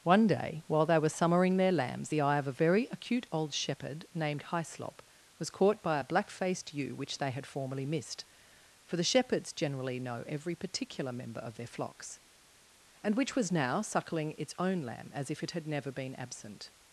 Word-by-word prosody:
One 185 +6 +9
day, 160 -6 +1
while 155 0 +4
they 165 -1 +7
were 155 0 +4
summering 175 +4 +5
their 185 0 +6
lambs, 130 -9 0
the 155 -1 +1
eye 145 0 +5
of 145 -1 0
a 140 - -2
very 170 - +5
acute 240 +6 -2
old 155 -3 -1
shepherd, 145 +2 -3
named 150 -3 -2
Hyslop, 170 -4 -5 0.4
was 165 - -4
caught 200 +1 +4
by 155 -4 +2
a 140 - 0
black 185 +9 +1
faced 185 -5 -3
ewe 130 -4 -4
which 140 0 -5
they 140 -1 -1
had 135 0 -7
formerly 135 0 -5
missed 160 0 -4 0.6
(for - - -5
the 175 - +2
shepherds 250 +4 +4
generally 130 -5 -2
know 120 -2 -6
every 155 +3 -4
particular 185 - -5
member 120 -2 -9
of 115 -1 -11
their 120 +1 -10
flocks), - - -8 0.9
and 210 +1 +2
which 275 +1 +1
was 235 -9 +2
now 155 0 +2
suckling 165 -6 -2
its 150 - -6
own 180 -1 +1
lamb - - -10
as 140 -1 -5
if 155 +2 -4
it - - -4
had 170 -3 -6
never 145 -2 -3
been 130 0 -7
absent. 120 -5 -11
155 Hz, 200 wpm, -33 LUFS, 135-180 Hz, 0.9 s, One